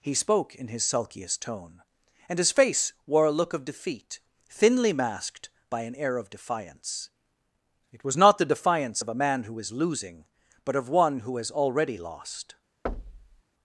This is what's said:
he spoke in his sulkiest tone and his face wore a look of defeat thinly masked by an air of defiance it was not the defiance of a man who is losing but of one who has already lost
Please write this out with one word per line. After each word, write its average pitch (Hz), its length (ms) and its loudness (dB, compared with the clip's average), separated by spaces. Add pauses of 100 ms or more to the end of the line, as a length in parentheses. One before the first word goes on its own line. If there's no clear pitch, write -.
he 143 140 -4
spoke 202 400 0
in 123 140 -12
his 117 140 -4
sulkiest 101 600 -4
tone 87 420 -12 (460)
and 180 100 -2
his 175 140 2
face - 400 2 (120)
wore 156 200 6
a 151 80 2
look 165 200 0
of 147 120 -6
defeat - 560 -10 (280)
thinly 233 440 4
masked 120 560 -4 (220)
by 117 100 -4
an 117 140 -8
air 127 240 -2
of 110 100 -8
defiance 101 800 -10 (800)
it - 140 -20
was 131 100 -2
not 202 220 8
the 175 80 0
defiance 143 560 0
of 110 100 -6
a 117 120 -4
man 139 240 0
who 110 160 -12
is 98 100 -10
losing 110 540 -4 (400)
but - 100 -2
of 131 140 -2
one 147 320 4
who 123 160 -6
has 113 160 -6
already 139 440 0
lost - 600 -14 (1080)